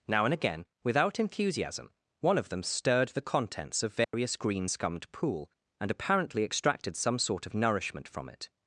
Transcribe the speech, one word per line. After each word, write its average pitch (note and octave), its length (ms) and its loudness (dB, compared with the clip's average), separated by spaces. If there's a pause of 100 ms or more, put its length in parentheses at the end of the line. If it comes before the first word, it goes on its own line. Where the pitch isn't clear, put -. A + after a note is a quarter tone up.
Now G#2+ 180 4
and C3 80 4
again, F2 320 -2 (180)
without C#3+ 360 2
enthusiasm, D#3 720 -2 (280)
one F3+ 180 4
of A#2 120 -2
them F2+ 140 -2
stirred B2+ 460 2
the - 120 -4
contents - 640 -2
of A2 100 -4
various A#2+ 420 0
green G2 340 0
scummed E2+ 440 -4
pool F2+ 380 -2 (320)
and G#2 100 -2
apparently E3+ 520 0
extracted - 540 -2
some A#2+ 220 0
sort F#2+ 280 -2
of F#2+ 80 -8
nourishment G#2+ 540 0
from C2+ 220 -8
it. - 200 -16 (160)